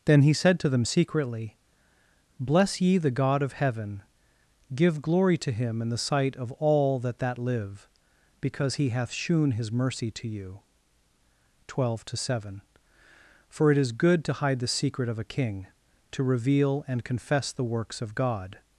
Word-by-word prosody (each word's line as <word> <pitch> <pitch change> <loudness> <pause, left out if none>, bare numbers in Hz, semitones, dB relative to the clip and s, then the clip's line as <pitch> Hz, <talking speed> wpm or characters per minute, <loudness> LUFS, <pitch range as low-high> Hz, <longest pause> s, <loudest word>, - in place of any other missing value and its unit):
Then 150 -3 +8
he 150 +2 +7
said 180 +4 +4
to 155 - +1
them 125 -4 +2
secretly, 120 - -1 0.8
Bless 175 +10 +3
ye 185 +1 +5
the 150 -6 +1
God 135 +2 +1
of 135 -3 -2
heaven, 110 -7 -3 0.7
give 160 +1 +3
glory 180 +4 +3
to 140 - -3
him 115 -1 -3
in 115 - -3
the 120 - -3
sight 135 +1 0
of 125 -1 -8
all 145 -3 +2
that 120 -1 -5
that 125 -1 -3
live, 110 -6 -5 0.5
because 135 0 -2
he 145 -4 0
hath 120 0 -3
shewn 155 -5 +1
his 115 -1 -4
mercy 120 -1 -2
to 115 - -9
you. 100 -2 -10 1.1
Twelve 115 -5 -3
to 120 - -8
seven. 105 -5 -4 0.9
For 155 -1 +3
it 145 - +4
is 135 -4 +2
good 170 +6 +3
to 150 - -1
hide 135 -2 -1
the 125 - -3
secret 135 -4 -1
of 115 - -5
a 110 - -5
king: 105 -10 -5 0.4
to 135 - -2
reveal 140 +3 +2
and 125 -3 -3
confess 130 +3 -2
the 130 - -4
works 115 -3 -5
of 110 -3 -9
God. 105 -6 -3
130 Hz, 170 wpm, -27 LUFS, 115-145 Hz, 1.1 s, Then